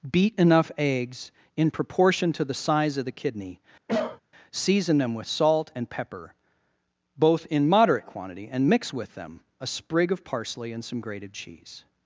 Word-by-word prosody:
Beat 190 - +3
enough 165 -2 +6
eggs 125 -4 -2 0.2
in 160 0 +3
proportion 185 +1 +2
to 155 +1 -3
the 135 -1 -5
size 150 -1 0
of 135 - -3
the 130 - -6
kidney, 100 -11 -8 0.9
season 185 -4 +2
them 125 -5 +1
with 110 - -9
salt 155 0 +2
and 120 -3 -7
pepper, - - -10 0.8
both 160 +1 +4
in 150 -2 +1
moderate 215 +6 +5
quantity 95 +3 -12
and 130 +2 +1
mix 240 - +2
with - - -9
them - - -14 0.2
a - - -8
sprig 175 +3 -1
of 185 -1 -3
parsley 115 -1 -7
and 115 0 -9
some 120 +1 -7
grated 100 -3 -11
cheese. 85 -6 -15
145 Hz, 165 wpm, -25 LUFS, 115-165 Hz, 0.9 s, enough